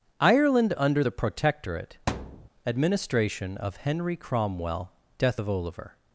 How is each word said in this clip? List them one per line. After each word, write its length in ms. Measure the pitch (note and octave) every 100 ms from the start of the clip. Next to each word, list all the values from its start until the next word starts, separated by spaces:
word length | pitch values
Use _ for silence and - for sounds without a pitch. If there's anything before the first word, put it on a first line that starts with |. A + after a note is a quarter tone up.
| _ _
IRELAND 540 | D#3 B3+ D4 B3 A3 F#3+
UNDER 260 | C#3 D3
THE 120 | C3+
PROTECTORATE, 840 | - A2+ - D3+ - G2 E2+ F#2+ - - - - - - _
ADMINISTRATION 920 | A#2+ A#2+ D#3+ G3 - A#2+ G#2+ - F#2 G2
OF 180 | G2+ -
HENRY 400 | C#3 D#3+ F3 F3
CROMWELL, 760 | - A#2+ G#2 F2+ E2+ E2 F2+ _ _ -
DEATH 220 | B2+ -
OF 100 | G#2
OLIVER. 480 | G2 E2+ - - _ _